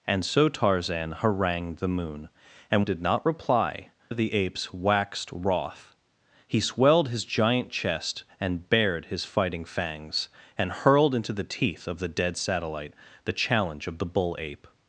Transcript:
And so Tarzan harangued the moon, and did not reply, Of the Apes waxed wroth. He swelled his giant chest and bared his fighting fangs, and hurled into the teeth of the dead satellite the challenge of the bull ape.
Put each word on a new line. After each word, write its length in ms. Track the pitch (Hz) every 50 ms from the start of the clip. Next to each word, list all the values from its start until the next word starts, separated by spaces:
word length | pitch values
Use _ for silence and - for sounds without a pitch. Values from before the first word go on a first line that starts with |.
| _
And 200 | - 101 98 92
so 240 | - - - 151 156
Tarzan 640 | 151 - 120 101 95 90 85 - 85 82 80 80 80
harangued 680 | - - 110 101 95 98 87 87 85 87 85 82 -
the 80 | 95
moon, 420 | 92 90 90 87 80 76 76 76 76 _ _ _ - - - - _
and 120 | 104 104
did 220 | 101 - 196 82
not 220 | 87 87 196 - -
reply, 680 | 165 160 160 - - 127 117 98 76 - - - - _ _ _
Of 80 | _ 120
the 180 | 117 113 107 113
Apes 400 | 104 95 90 - - - - -
waxed 560 | 92 87 104 104 101 101 - - - - -
wroth. 600 | 85 85 90 95 92 85 69 - - - - - _ _ _ _ _ _ _ _ _ _ _
He 120 | _ - 113
swelled 500 | - - - 113 127 143 156 170 156 120
his 140 | 120 110 -
giant 460 | - - - 107 113 123 123 107 -
chest 540 | - - - 95 82 78 - - - - - _ - _
and 280 | 98 92 90 85 87
bared 380 | _ 113 113 110 98 85 80 78
his 180 | - 98 87 -
fighting 400 | - - 107 95 90 82 85 80
fangs, 640 | - - - 90 82 78 78 78 78 - - - - _ - - - _
and 140 | - 98 92
hurled 420 | 87 - - 139 139 143 151 151 127
into 180 | 120 107 -
the 120 | 113 101 87
teeth 420 | - - - 135 101 - - -
of 140 | 87 87 80
the 80 | 92
dead 280 | 85 78 - 90 90 85
satellite 580 | - - - 95 87 82 80 78 76 73 73 - - - - - - _
the 60 | -
challenge 540 | - - - - 123 110 98 85 76 76 -
of 140 | 90 82 82
the 60 | 95
bull 300 | 85 - 101 90 87 82 -
ape. 260 | 80 76 73 _ - - _ _ _